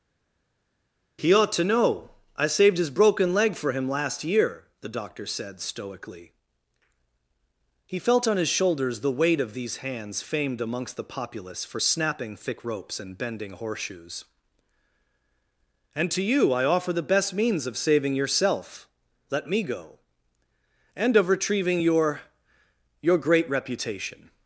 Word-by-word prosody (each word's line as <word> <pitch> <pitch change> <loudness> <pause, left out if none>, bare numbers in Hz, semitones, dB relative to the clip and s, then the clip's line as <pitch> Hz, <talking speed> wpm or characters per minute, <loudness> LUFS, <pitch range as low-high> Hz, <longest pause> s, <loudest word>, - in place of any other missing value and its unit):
"He 170 +5 +6
ought 210 0 +5
to 170 - +2
know. 225 +3 +2 0.3
I 150 +1 +2
saved 180 +4 +6
his 170 -4 0
broken 195 +2 +4
leg 210 0 +3
for 145 -5 -2
him 135 0 -2
last 140 +1 -3
year," 195 +8 +1 0.2
the - - -10
doctor - - -9
said, 100 -2 -6
stoically. 90 -3 -9 1.5
He 185 - -6
felt 245 +4 +3
on 215 -3 +2
his 170 -3 +1
shoulders 135 - +1
the 140 -1 +1
weight 165 +2 +3
of 110 - -6
these 120 0 -6
hands 115 -6 -5
famed 140 -6 -3
amongst 120 +2 -6
the - - -7
populace 110 -8 -8
for - - -6
snapping 150 -9 +1
thick - - -8
ropes - - -6
and 95 -2 -12
bending 110 -5 -7
horseshoes. 90 -4 -8 1.7
"And 165 +2 0
to 185 - +1
you 240 - +3
I 125 +1 +1
offer 180 +4 +2
the 170 0 -2
best 195 +2 +2
means 205 - 0
of 125 - -6
saving 150 -3 +2
yourself 135 0 0 0.4
let - - -4
me - - +1
go - - -8 1.0
and 235 +3 +1
of 200 -4 +6
retrieving 190 -2 +1
your 160 -3 +2 0.8
your 180 +1 +4
great 165 +1 +3
reputation. 125 -7 -5
150 Hz, 145 wpm, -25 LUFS, 125-185 Hz, 1.7 s, He